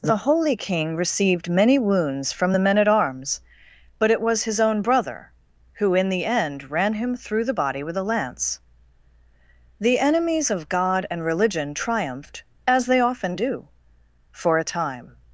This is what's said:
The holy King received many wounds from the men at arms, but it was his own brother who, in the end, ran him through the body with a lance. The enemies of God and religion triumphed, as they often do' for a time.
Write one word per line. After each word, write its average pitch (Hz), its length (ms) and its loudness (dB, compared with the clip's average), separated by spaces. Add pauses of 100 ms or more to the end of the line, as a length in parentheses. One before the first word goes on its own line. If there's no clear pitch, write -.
The 220 220 2
holy 311 300 2
King 160 400 -4
received 180 520 0
many 202 300 4
wounds 170 540 0
from 190 240 0
the 190 60 2
men 196 180 2
at 208 100 4
arms, 143 540 0 (580)
but 220 120 2
it 226 100 2
was 226 240 0
his 220 160 -2
own 220 200 2
brother 202 520 -2 (440)
who, 190 200 2
in 190 140 2
the 185 160 -2
end, 147 440 -2
ran 190 260 0
him 247 200 -4
through 220 300 -4
the 247 80 -2
body 139 280 -2
with 160 140 -8
a 190 80 -2
lance. 196 560 -4 (1200)
The 240 200 2
enemies 320 520 2
of 165 160 -4
God 185 420 0
and 170 140 -6
religion 165 500 0
triumphed, 147 720 -6 (240)
as 254 200 2
they 254 120 4
often 240 380 0
do' 190 320 -4 (600)
for 160 280 2
a 160 80 -2
time. 131 480 -6 (200)